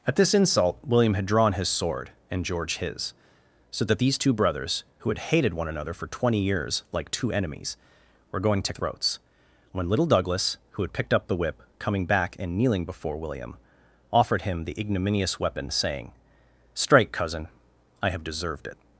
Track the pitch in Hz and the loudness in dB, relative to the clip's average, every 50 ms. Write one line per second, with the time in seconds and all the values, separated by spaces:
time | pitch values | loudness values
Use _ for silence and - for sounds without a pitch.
0 | _ - 139 - 196 185 220 202 196 - - 110 90 90 - - - - 120 120 | _ 0 2 4 4 4 6 4 4 4 4 4 2 2 0 -2 -2 2 4 4
1 | 120 110 101 95 98 95 104 113 113 107 92 101 90 - - - 95 85 67 65 | 6 4 2 0 0 2 4 4 4 4 2 0 -2 -2 -2 -2 -2 -2 -4 -4
2 | - - - _ _ _ 95 92 85 - 90 85 80 76 - - 92 78 - - | -8 -12 -16 _ _ _ -6 -4 -4 -2 -4 -4 -4 -4 -4 -4 -4 -6 -6 -6
3 | - - - _ _ _ _ _ _ _ _ _ _ _ - - 120 101 110 104 | -8 -10 -10 _ _ _ _ _ _ _ _ _ _ _ -4 -4 0 0 2 2
4 | 123 135 135 - - 139 123 107 104 87 73 69 65 - - - - _ _ _ | 2 0 0 2 2 2 4 4 2 0 0 -2 -4 -4 -6 -6 -6 _ _ _
5 | - 117 110 - - - 160 165 143 101 85 82 82 80 80 76 76 78 87 - | -4 -4 -4 -4 -2 0 2 2 2 2 -2 -2 -4 -4 -4 -6 -6 -8 -8 -8
6 | - - - - - 123 113 104 95 98 98 87 67 - - - - _ - 85 | -10 -12 -6 -2 0 0 2 2 0 0 0 -2 -2 -4 -4 -6 -6 _ -6 -6
7 | 76 - - - - 107 - 104 95 80 69 50 - - - _ _ _ _ _ | -4 -4 -6 -4 -2 -2 0 -2 -2 -4 -6 -8 -10 -10 -10 _ _ _ _ _
8 | _ _ _ _ _ _ - 95 92 107 104 98 95 - - - 90 80 - - | _ _ _ _ _ _ -6 0 2 2 2 2 0 -4 -6 -4 -4 -6 -4 -4
9 | - - - - _ _ _ _ _ _ _ _ _ _ - 95 87 85 104 131 | -4 -4 -4 -4 _ _ _ _ _ _ _ _ _ _ -4 -4 0 2 2 2
10 | 170 160 123 92 90 90 90 101 - - - - _ _ - - 95 - - - | 4 4 4 2 2 0 -2 -2 -2 -4 -6 -8 _ _ -6 -6 -6 -4 -4 -6
11 | 127 - 120 104 - - 101 85 85 78 - - - _ _ _ - 117 104 95 | 0 2 0 0 2 0 -2 0 0 -2 -4 -8 -20 _ _ _ -4 -2 -2 -2
12 | 90 82 104 95 87 87 - - 98 87 87 95 123 131 107 90 85 78 - - | 0 2 2 0 0 -2 -4 -8 -6 -4 0 0 2 2 2 0 -2 -6 -8 -8
13 | - 80 73 78 80 78 71 65 60 60 - - _ _ _ _ _ _ _ _ | -6 -6 -6 -4 -6 -8 -8 -8 -10 -12 -12 -16 _ _ _ _ _ _ _ _
14 | _ _ - 117 123 - 117 95 - 104 90 85 80 - - - 107 104 101 92 | _ _ 4 4 4 4 0 -2 0 -2 -4 -4 -4 -6 -6 -6 -2 -2 0 0
15 | 92 101 107 101 95 - - - 92 82 - - 69 65 - - - 85 73 65 | 2 2 2 2 0 -2 -2 -2 -2 -2 -2 -4 -6 -4 -4 -2 -2 -2 -4 -6
16 | 58 55 - _ _ _ _ _ _ _ _ _ _ _ _ - - - 151 131 | -10 -14 -18 _ _ _ _ _ _ _ _ _ _ _ _ -8 2 6 6 6
17 | 104 - - - 87 82 80 80 80 - - _ _ _ _ _ _ _ _ _ | 6 4 -2 -4 -4 -4 -4 -8 -8 -10 -16 _ _ _ _ _ _ _ _ _
18 | - 95 87 87 78 82 78 78 87 82 73 69 - - - _ _ _ _ | -2 -2 -2 -2 -6 -8 -6 -4 -4 -4 -6 -6 -10 -16 -16 _ _ _ _